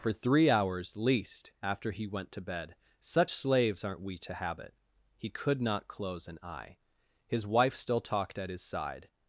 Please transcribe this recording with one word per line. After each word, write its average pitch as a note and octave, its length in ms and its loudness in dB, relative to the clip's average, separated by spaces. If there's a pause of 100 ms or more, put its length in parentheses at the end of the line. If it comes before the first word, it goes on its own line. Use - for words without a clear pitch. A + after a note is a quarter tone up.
For A2+ 100 0
three C#3+ 380 4
hours F#2+ 480 2
least A2+ 540 0 (100)
after G2+ 300 -2
he G#2 160 -6
went F#2+ 240 -6
to G2+ 100 -8
bed F2 340 -8 (240)
such - 320 2
slaves B2 540 2
aren't F#2 180 -6
we F#2+ 180 -6
to - 140 -10
habit - 400 -6 (460)
he A2+ 80 -8
could C#3 320 -2
not A2 260 0
close F#2 440 -8
an E2+ 120 -12
eye. D#2+ 360 -12 (500)
His A2+ 180 -2
wife A#2+ 300 6
still A#2 240 0
talked G2+ 380 -2
at F#2+ 120 -4
his F2+ 120 -8
side. C#2+ 480 -6 (180)